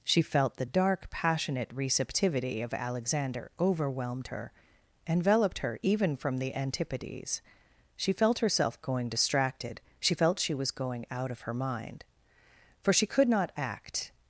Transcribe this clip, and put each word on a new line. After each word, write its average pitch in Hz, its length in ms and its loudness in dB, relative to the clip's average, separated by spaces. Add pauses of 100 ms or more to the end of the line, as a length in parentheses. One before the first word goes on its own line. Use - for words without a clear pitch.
She - 180 4
felt 139 360 0
the 131 80 -2
dark, 185 460 0
passionate 156 640 -2
receptivity 131 880 0
of 117 100 -6
Alexander 123 800 -4 (100)
overwhelmed 131 680 0
her, 110 260 -8 (560)
enveloped 185 520 4
her 117 220 -2
even 190 340 2
from 131 220 -2
the 131 160 -2
Antipodes. - 880 -4 (540)
She - 160 0
felt 220 280 4
herself 165 420 0
going 123 280 -2
distracted, 123 720 0 (180)
she - 140 0
felt 170 280 4
she - 140 -2
was 131 180 -2
going 123 380 -6
out 127 220 -4
of 120 100 -8
her 117 120 -4
mind. 123 500 -4 (760)
For 196 100 4
she 208 140 4
could 269 240 4
not 202 260 2
act. - 560 -6 (180)